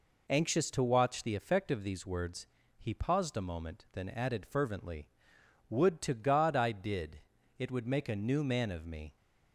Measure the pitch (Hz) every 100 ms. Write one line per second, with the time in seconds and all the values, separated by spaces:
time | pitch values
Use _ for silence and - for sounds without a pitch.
0 | _ _ - 143 165 170 - - 123 123
1 | 123 - 120 101 - 190 - 120 98 92
2 | 95 90 87 87 - _ _ _ - 107
3 | - 185 165 110 90 85 82 92 - -
4 | 95 113 127 113 - 139 139 98 87 78
5 | 73 _ _ - _ _ _ 113 185 165
6 | - 117 139 143 160 139 117 104 101 98
7 | 78 78 _ _ _ - 123 127 117 139
8 | 147 101 110 139 143 123 113 85 82 80
9 | 76 _ _ _ _